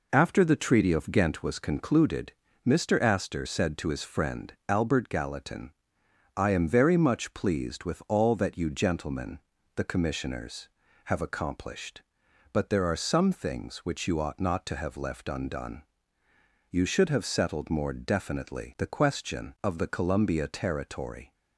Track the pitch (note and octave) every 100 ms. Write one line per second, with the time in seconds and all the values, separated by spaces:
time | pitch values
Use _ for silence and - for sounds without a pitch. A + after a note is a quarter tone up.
0 | _ C3 E3 - E3+ D3+ - A#2 F#2 D#2+
1 | - F#2+ E2 - - - - C#2+ - D#3
2 | C#3 C2+ - _ _ _ - D#3+ - F#3
3 | A#2 G2 - C#2+ C2 - E2+ D2+ E2 C#2+
4 | - - D2 A#1+ G1+ - - G2+ A#2 C3
5 | - F2+ C#2+ C#2+ - G#1+ B1+ _ _ _
6 | _ _ _ - G2+ F#2 E2 A#2+ D3 F3
7 | D3+ A2+ - - G#2+ D2+ A#1+ - F2 D#2
8 | - G#2+ A2+ G#2+ F#2+ - E2 C#2+ G2+ E2+
9 | D2+ C2 A1 - _ _ _ - F#2 F#2
10 | D#2+ - C2 B1 A#1+ - - _ _ _
11 | - F2 E2 - D2+ - - - - -
12 | _ _ _ _ _ G#2+ - G#2 F2 E2
13 | - E3 F#3+ F3+ E2 B1 - - - E2
14 | - D#2+ D2+ - F#2 F2+ - D2 D2+ C#2+
15 | C#2 B1+ - C#2 C2+ C#2 B1 A#1+ _ _
16 | _ _ _ _ _ _ _ F2 F2+ -
17 | F#3 C3+ - - F2 D#2 - D#2+ C#2+ C2
18 | B1+ G2 - C#2+ - B1+ A#1 - G2 -
19 | D3 - - B1+ A#1 - G2+ E2 F2+ -
20 | F2+ G2 G2+ D#2+ C#2+ - G2+ D2+ C2+ -
21 | B1 A#1 C2 _ _